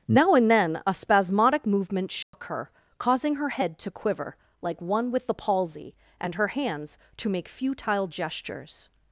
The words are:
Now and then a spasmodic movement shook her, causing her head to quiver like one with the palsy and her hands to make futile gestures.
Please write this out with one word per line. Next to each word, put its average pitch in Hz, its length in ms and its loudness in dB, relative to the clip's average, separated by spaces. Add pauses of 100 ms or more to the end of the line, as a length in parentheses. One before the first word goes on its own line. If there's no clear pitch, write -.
Now 294 260 6
and 240 160 6
then 180 360 2
a 190 80 0
spasmodic 208 720 2
movement 190 460 -2
shook - 320 -10
her, 131 260 -8 (280)
causing 262 380 0
her 285 140 -4
head 175 300 -2
to 196 100 -8
quiver 165 460 -4 (260)
like 170 200 -6
one 220 300 0
with 254 140 -2
the 220 80 -2
palsy 160 600 -2 (260)
and 170 140 -4
her 202 140 0
hands 175 500 -4 (200)
to 220 120 -4
make 180 180 -2
futile 214 600 -2
gestures. - 840 -10 (220)